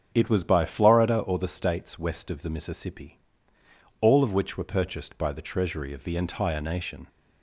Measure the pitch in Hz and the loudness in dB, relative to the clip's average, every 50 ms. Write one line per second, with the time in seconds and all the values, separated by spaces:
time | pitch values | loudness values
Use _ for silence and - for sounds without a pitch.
0 | _ _ _ 117 117 - 113 98 87 - 95 87 82 - - - 107 107 113 117 | _ _ _ 0 2 4 2 0 4 4 4 4 4 0 0 6 6 8 8 8
1 | 113 104 113 - - 95 92 85 92 87 - - - 90 85 85 - - - - | 6 4 2 -2 0 -2 -2 -2 -2 -4 -6 -2 -2 0 -2 -2 -6 -10 -12 -4
2 | 82 85 80 - - - 87 71 - 85 80 80 - - 82 - - 95 - - | -4 -4 -4 -4 -6 -8 -8 -6 -6 -6 -6 -6 -6 -8 -8 -8 -8 -10 -10 -10
3 | 71 73 _ _ _ _ _ _ _ _ _ _ _ _ _ _ _ _ _ _ | -16 -18 _ _ _ _ _ _ _ _ _ _ _ _ _ _ _ _ _ _
4 | - 110 131 143 139 110 95 98 98 - - - 87 - - 98 90 - - 80 | 4 6 6 6 4 2 2 0 0 -2 -6 -8 -8 -2 0 -2 0 0 -4 -10
5 | - - - _ 82 73 71 - - - - 95 92 85 - 78 71 69 71 69 | -10 -12 -6 _ -4 -4 -4 -6 -10 -6 -2 -2 -2 -2 -2 -6 -6 -8 -8 -8
6 | - 90 85 87 90 85 - - 104 87 78 76 73 80 85 87 85 - - 76 | -6 -4 -2 -2 -2 -4 -2 -2 -2 -2 -2 -2 -4 -4 -4 -4 -6 -8 -12 -12
7 | 80 - _ _ _ _ _ _ | -18 -20 _ _ _ _ _ _